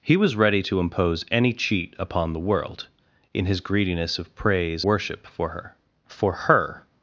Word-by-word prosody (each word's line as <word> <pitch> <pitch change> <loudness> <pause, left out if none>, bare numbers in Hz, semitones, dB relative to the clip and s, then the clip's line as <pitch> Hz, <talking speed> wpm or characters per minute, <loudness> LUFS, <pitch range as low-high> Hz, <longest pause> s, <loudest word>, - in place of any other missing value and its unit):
He 155 - +5
was 205 - +3
ready 105 -2 +4
to 95 0 -1
impose 85 -1 0
any 120 +1 +4
cheat 105 -6 -1
upon 80 -1 -2
the 80 - -5
world, 95 +6 -2 0.5
in - - 0
his 95 -1 0
greediness 90 -4 0
of 90 -2 -11
praise 85 -5 0
worship 100 +1 -1
for - - -5
her - - -12 0.3
for - - -1 0.2
her. - - +4
95 Hz, 170 wpm, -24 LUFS, 85-105 Hz, 0.5 s, He